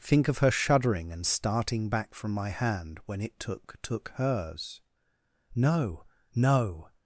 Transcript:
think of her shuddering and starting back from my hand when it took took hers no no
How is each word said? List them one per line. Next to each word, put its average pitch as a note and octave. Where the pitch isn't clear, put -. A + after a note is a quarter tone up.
think C#3+
of C#3
her C#3
shuddering A#2+
and E2+
starting A2
back G#2+
from G#2+
my G2+
hand F#2
when G2+
it -
took -
took -
hers G2+
no C3
no A#2+